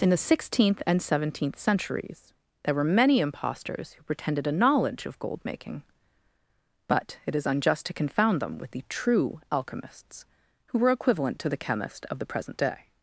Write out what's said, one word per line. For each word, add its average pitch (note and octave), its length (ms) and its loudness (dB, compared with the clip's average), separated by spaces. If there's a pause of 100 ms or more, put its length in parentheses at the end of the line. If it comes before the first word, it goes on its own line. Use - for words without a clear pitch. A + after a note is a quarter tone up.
In F#3+ 80 4
the F3+ 80 6
sixteenth - 680 2
and F3+ 120 4
seventeenth D3 600 -2
centuries - 720 -2 (300)
there D3 100 0
were D3 120 2
many A#3 340 6
impostors - 720 -4
who - 100 -20
pretended D3 440 -2
a D3 60 0
knowledge F#3+ 520 2
of C#3 140 -10
gold - 240 -6
making; - 400 -10 (1040)
but - 380 -2
it D3 100 -2
is D3 100 0
unjust C#3+ 420 0
to - 60 -8
confound G3 480 2
them D#2+ 180 -6
with - 120 -12
the C3 160 -10
true F#3 540 0 (100)
alchemists, - 760 -8 (420)
who A#3 120 -2
were B3 120 4
equivalent F3 480 2
to D#3 100 -2
the D3 80 -2
chemist - 480 -4
of - 140 -8
the C3 60 -4
present - 300 -6
day. - 360 -4 (120)